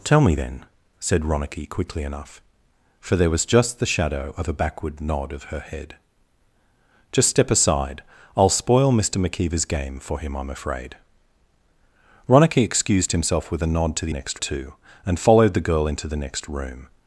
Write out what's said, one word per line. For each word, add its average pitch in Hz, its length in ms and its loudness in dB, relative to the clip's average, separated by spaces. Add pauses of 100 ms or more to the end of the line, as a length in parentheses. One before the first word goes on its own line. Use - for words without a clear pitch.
"Tell 151 180 4
me, 95 140 4
then," 65 320 -4 (360)
said 82 240 0
Ronicky 76 420 -4
quickly 82 360 -6
enough, 71 380 -12 (600)
for - 160 0
there 85 140 4
was 82 140 0
just - 360 2
the 117 60 0
shadow 71 500 -4
of - 100 -6
a 85 60 -4
backward 73 480 -6
nod 73 320 -4
of 73 120 -12
her 80 160 -10
head. 73 360 -14 (1120)
"Just - 180 2
step - 220 2
aside. 69 520 0 (340)
I'll 98 120 6
spoil 131 440 2
Mister 104 260 0
McKeever's 87 460 -2
game 67 340 -6
for 71 220 -8
him, 69 160 -8
I'm 67 140 -8
afraid." 64 460 -10 (1300)
Ronicky 143 340 6
excused 95 480 0
himself 85 400 -2
with 82 120 -2
a 85 40 0
nod 82 300 0
to - 80 -6
the 80 100 -4
next - 320 -8
two 67 360 -8 (320)
and 92 140 0
followed 110 340 6
the 90 80 0
girl 78 260 0
into 76 220 -4
the 76 80 -4
next 71 320 -8
room. 65 400 -10 (180)